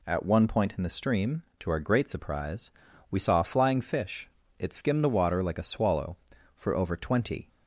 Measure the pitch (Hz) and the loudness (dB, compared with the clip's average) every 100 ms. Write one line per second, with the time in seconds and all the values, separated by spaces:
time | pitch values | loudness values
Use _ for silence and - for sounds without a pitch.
0 | - 85 87 110 110 110 98 - 87 - | -2 -4 4 4 6 2 0 -2 -6 -4
1 | 139 110 107 160 - _ - 80 76 113 | -2 0 0 -4 -8 _ -2 -2 2 2
2 | 143 - - 73 73 101 - _ - - | 2 -6 -6 -6 -4 -8 -12 _ -20 -20
3 | _ 98 - 98 113 131 131 131 - 147 | _ -2 4 2 4 2 2 0 -2 -4
4 | 95 - - _ _ _ 95 - - 147 | -4 -10 -14 _ _ _ -4 0 0 2
5 | 147 107 87 90 90 80 - - 107 78 | 2 4 2 2 0 -4 -8 0 2 2
6 | 78 87 _ - _ _ 104 85 87 87 | -2 -12 _ -20 _ _ -2 0 0 -4
7 | - 123 110 80 - _ | 0 -2 -2 -8 -8 _